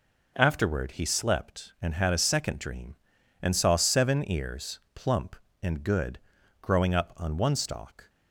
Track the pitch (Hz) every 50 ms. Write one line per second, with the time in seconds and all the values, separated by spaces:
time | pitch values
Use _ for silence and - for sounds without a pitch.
0 | _ _ _ _ _ _ _ - 127 143 147 - 117 85 78 67 65 65 - -
1 | 85 - - - - 117 98 65 - - _ - - - _ _ - 85 78 87
2 | 98 92 87 85 - - - 151 - - - 71 - 71 62 64 60 60 - _
3 | _ _ _ _ _ _ _ _ - 90 90 - - 95 85 82 - - - 131
4 | 127 127 139 143 147 - 90 76 65 62 64 69 - - - - _ _ _ -
5 | - 131 127 92 62 - - - _ _ _ _ - 90 80 73 73 98 101 92
6 | 69 62 64 - _ _ _ _ _ _ _ _ - - 95 90 90 90 90 87
7 | - - - - 87 80 78 80 107 139 147 - - - 64 57 55 - _ -
8 | - _ _ _ _ _